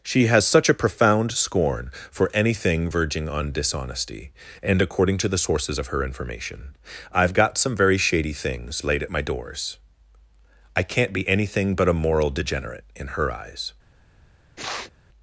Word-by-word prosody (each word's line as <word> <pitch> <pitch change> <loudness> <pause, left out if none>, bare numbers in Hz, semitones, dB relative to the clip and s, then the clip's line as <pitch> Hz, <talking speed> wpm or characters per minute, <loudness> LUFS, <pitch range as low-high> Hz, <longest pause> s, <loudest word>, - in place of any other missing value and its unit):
She 125 -2 +3
has 110 -4 +6
such 160 - +6
a 155 - +7
profound 115 -1 +3
scorn 65 - 0 0.2
for 95 - 0
anything 105 -6 +1
verging 80 -2 -2
on 75 -1 -4
dishonesty, 65 -1 -4 0.3
and 100 -1 +3
according 95 0 +1
to 105 - +1
the 95 - -1
sources 85 - 0
of - - -5
her 70 - -2
information 65 +2 -9 0.4
I've 90 0 +3
got 110 +3 +4
some 135 -3 +2
very 95 -1 +5
shady 80 -5 +2
things - - -6
laid 70 0 0
at - - -9
my - - -1
doors. - - -6 1.0
I - - +3
can't 125 -4 0
be 95 0 -3
anything 100 0 +1
but 95 -1 +3
a - - +4
moral 80 -2 +1
degenerate, 70 - -5
in - - -11
her - - -2
eyes. - - -9
90 Hz, 160 wpm, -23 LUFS, 75-105 Hz, 1.0 s, a